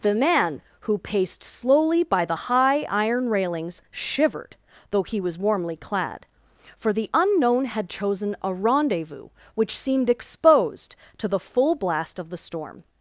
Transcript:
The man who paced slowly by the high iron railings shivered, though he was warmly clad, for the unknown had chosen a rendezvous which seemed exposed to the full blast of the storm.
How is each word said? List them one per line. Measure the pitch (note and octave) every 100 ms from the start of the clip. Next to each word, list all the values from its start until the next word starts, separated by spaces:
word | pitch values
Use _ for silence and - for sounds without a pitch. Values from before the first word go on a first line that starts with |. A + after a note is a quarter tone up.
The | G#3
man | G#3 D4 D#4+ F3 C#3 _ _
who | - G#3
paced | - G#3 F#3 -
slowly | - - B3 C#4+ D#4 E4
by | E4 F#3
the | E3+
high | E3 - B3 C4 C#4+ -
iron | G#3 G#3+ B3 B3
railings | G#3 F3+ E3+ E3 - _
shivered, | - - - D4 - - - _ - _
though | G3+
he | F3+ A3
was | F3+ E3+
warmly | G3+ G3+ E3+
clad, | E3 - G3 D3 - - _ _ _ - -
for | A3
the | G3+ A3
unknown | C#4+ F#4+ G4 A#3+ B3
had | C4+ A3 F#3
chosen | - G3+ F#3+ G#3 G#3
a | F#3+
rendezvous | F#3 G#3+ C#4 D4+ F3 D#3+ C#3+ A2+ _ -
which | - A3+
seemed | - C4+ C4 A#3+
exposed | A#3+ - - D#4+ D4 E3+ - - - - -
to | G#3
the | F#3
full | - - C#4+
blast | E4 F#3 D#3 D#3+ -
of | E3
the | F3
storm. | - E3 D3 - _ _